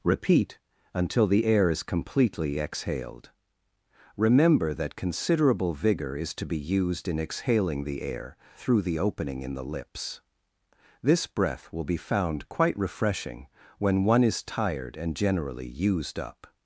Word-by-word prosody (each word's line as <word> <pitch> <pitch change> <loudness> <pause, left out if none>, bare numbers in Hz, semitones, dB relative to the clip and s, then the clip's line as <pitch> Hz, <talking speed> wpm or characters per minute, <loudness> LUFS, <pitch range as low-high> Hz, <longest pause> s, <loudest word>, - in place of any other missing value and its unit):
Repeat - - +3 0.4
until 95 +5 +2
the 100 +4 +4
air 105 -5 +5
is 80 0 -1
completely 85 - 0
exhaled. 75 - -5 0.9
Remember 115 - +5
that - - -5
considerable 115 - +2
vigor 75 -4 0
is 80 +1 -4
to - - -6
be 80 - -3
used 90 +4 -1
in 80 -3 -1
exhaling 85 - 0
the 70 -1 -5
air - - -7 0.2
through 120 -4 +2
the 85 -4 -2
opening 70 -9 -2
in 65 +1 -6
the 65 -1 -7
lips. 75 +3 -7 0.8
This - - +4
breath - - -2
will 80 -1 -5
be 85 +3 -1
found 80 -2 -2
quite - - +2
refreshing - - -3 0.3
when 95 -1 +3
one 115 +4 +6
is 115 - +2
tired 65 +1 -4
and 80 0 -4
generally 75 -11 -1
"used 85 +6 -1
up." - - -10
85 Hz, 145 wpm, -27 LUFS, 75-105 Hz, 0.9 s, one